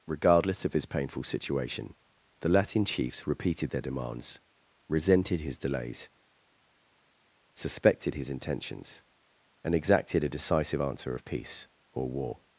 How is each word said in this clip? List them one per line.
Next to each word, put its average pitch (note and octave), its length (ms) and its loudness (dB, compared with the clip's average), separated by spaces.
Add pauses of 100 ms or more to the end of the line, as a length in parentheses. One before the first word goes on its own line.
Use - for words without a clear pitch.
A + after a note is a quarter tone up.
Regardless E2+ 580 4
of - 80 0
his D#2 120 2
painful C#2+ 380 -4
situation, A#1+ 680 -4 (460)
the E2 100 0
Latin G2 360 4
chiefs - 420 -4
repeated D2+ 420 0
their - 160 -4
demands, A#1+ 540 -6 (500)
resented F2 520 4
his D2 180 -6
delays, B1 500 -6 (1500)
suspected - 600 2
his C2+ 140 -6
intentions, B1+ 720 -8 (600)
and E2 120 0
exacted E2 500 2
a D2 40 0
decisive D2+ 540 0
answer C2 340 -4
of B1 120 -8
peace - 420 -6 (260)
or C2 140 -4
war. B1+ 320 -4 (200)